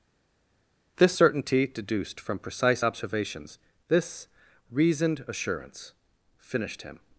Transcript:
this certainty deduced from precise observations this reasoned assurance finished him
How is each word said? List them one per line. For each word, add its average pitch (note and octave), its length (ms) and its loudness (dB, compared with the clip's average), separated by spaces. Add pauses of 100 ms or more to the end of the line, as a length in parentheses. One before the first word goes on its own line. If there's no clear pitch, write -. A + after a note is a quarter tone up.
(960)
this F3+ 200 6
certainty C3+ 500 4
deduced G#2 540 -6
from G2+ 180 -6
precise - 460 0
observations G#2+ 760 -4 (280)
this - 400 0 (420)
reasoned D#3 580 0
assurance D#2+ 680 -8 (420)
finished - 460 -6
him C#2+ 180 -16 (180)